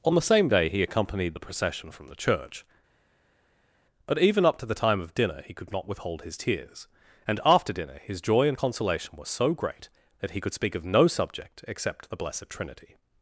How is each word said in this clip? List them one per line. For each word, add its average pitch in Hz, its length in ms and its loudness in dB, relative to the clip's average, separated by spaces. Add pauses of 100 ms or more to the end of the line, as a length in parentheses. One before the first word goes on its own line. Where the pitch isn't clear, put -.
On 160 120 4
the 170 80 6
same 214 260 4
day 90 220 4
he 95 120 0
accompanied 92 540 0
the 80 60 -12
procession 87 520 -6
from 73 180 -18
the 69 60 -16
church, - 520 -2 (1400)
but 147 120 0
even 196 260 6
up 165 140 6
to 123 80 -10
the 110 80 -2
time 107 260 2
of 82 140 -8
dinner 80 320 0
he - 80 -16
could - 180 -12
not 95 160 -4
withhold 87 360 -6
his 82 120 -10
tears, - 520 -6 (380)
and 107 200 -2
after 165 260 6
dinner 80 320 -8
his 92 160 -8
joy 123 300 4
and 131 80 -4
consolation 110 600 -2
were 73 100 -16
so 143 280 0
great - 360 -6 (320)
that 101 100 -6
he 98 80 -6
could - 140 -4
speak 104 200 -4
of 85 100 -6
no 104 220 6
subject - 600 -4
except - 420 -8
the 92 60 -8
Blessed - 340 -8
Trinity. - 480 -12 (240)